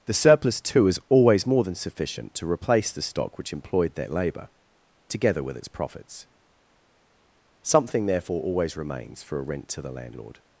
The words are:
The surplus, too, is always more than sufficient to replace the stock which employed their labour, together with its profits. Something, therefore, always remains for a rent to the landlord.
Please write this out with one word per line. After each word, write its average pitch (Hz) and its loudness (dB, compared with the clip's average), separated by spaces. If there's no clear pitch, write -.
The 113 -2
surplus, 147 6
too, - 4
is 92 2
always 120 6
more 127 2
than 92 -4
sufficient - -8
to 82 -6
replace 107 0
the 71 -10
stock - -6
which - -10
employed 82 -2
their 71 -8
labour, 87 -4
together 104 0
with 65 -8
its 58 -14
profits. - -10
Something, 117 2
therefore, 90 -2
always 90 -2
remains 65 -10
for 73 -6
a 67 -6
rent 71 -8
to - -8
the 69 -10
landlord. 60 -14